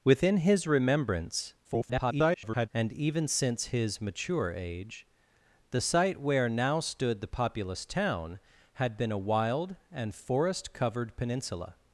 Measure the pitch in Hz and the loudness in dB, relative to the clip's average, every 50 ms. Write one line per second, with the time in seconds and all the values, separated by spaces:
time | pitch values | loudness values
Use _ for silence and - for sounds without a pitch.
0 | _ 131 139 - - 185 208 196 151 196 208 190 - 160 151 135 127 127 139 156 | _ 6 6 8 6 4 4 4 6 4 4 4 4 2 4 4 4 4 2 2
1 | 139 110 95 82 82 82 - - - - - _ _ - - 117 113 - 127 127 | 2 0 0 -2 -2 -4 -6 -8 -8 -8 -16 _ _ -4 -2 -2 -2 0 -2 0
2 | 131 123 120 143 156 160 180 - - 104 113 131 117 110 - 117 113 110 - - | 0 0 2 4 4 4 2 0 -2 -4 -2 -2 -2 0 0 -2 -2 -2 -2 -2
3 | 147 156 151 165 156 139 - - 143 127 120 113 - - - 120 113 107 101 - | -2 0 0 0 -2 0 0 0 0 0 0 -2 -4 -2 0 0 0 0 -2 -4
4 | 107 101 101 - - - 180 156 104 87 87 87 90 87 85 87 101 110 - - | -6 -6 -6 -6 -4 -2 -2 0 -2 -2 -4 -4 -6 -6 -6 -8 -10 -12 -14 -18
5 | - _ _ _ _ _ _ _ _ _ _ _ _ _ - 127 - - - 170 | -20 _ _ _ _ _ _ _ _ _ _ _ _ _ -2 -2 0 2 2 4
6 | 185 196 - - 139 143 143 135 123 117 113 117 123 135 151 165 151 - - - | 2 2 0 -2 -2 0 2 2 2 2 2 0 2 2 0 0 -2 -4 -4 -2
7 | 135 120 117 101 104 - - - 123 113 - 113 98 92 92 - - - - 175 | 0 0 0 -2 -4 -8 -4 -2 -2 -2 -2 -4 -4 -4 -6 -8 -10 -6 -4 -2
8 | 208 190 120 87 80 82 87 95 _ _ - _ - _ _ - 131 123 110 110 | 0 0 -2 -4 -6 -8 -10 -12 _ _ -20 _ -20 _ _ -4 -4 -4 -2 -2
9 | 120 110 107 101 95 101 107 110 113 113 123 147 175 185 190 - _ _ 175 139 | -2 -2 0 -2 0 2 2 2 2 2 0 -2 -4 -6 -10 -16 _ _ -8 -6
10 | 117 107 - - - - 127 131 160 185 185 - - - - - 131 117 107 120 | -6 -6 -6 -8 -4 -2 0 2 2 0 -2 -4 -8 -12 -4 -2 -2 -2 0 -2
11 | 120 113 - - 127 120 120 135 - - 98 85 85 87 - _ _ _ | -6 -6 -4 -4 -4 -2 -2 -4 -4 -6 -6 -6 -8 -10 -14 _ _ _